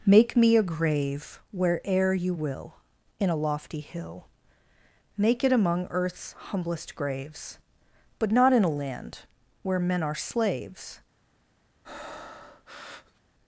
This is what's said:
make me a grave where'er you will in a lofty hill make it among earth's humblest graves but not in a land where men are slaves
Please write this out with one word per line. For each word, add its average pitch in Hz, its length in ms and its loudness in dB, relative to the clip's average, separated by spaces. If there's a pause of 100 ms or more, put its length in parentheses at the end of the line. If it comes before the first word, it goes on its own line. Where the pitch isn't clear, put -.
make 214 300 8
me 233 220 6
a 220 60 4
grave 151 760 -2 (120)
where'er 185 640 0
you 180 200 -2
will 151 440 -6 (440)
in 185 120 2
a 160 40 0
lofty 151 440 -4
hill 170 480 -12 (880)
make 233 260 2
it 262 80 4
among 180 380 2
earth's - 440 -4
humblest 170 600 -6
graves 139 640 -8 (640)
but 208 100 0
not 254 240 6
in 214 100 6
a 170 60 2
land 143 520 -6 (420)
where 185 160 0
men 180 240 0
are 151 100 -2
slaves - 880 -6 (2500)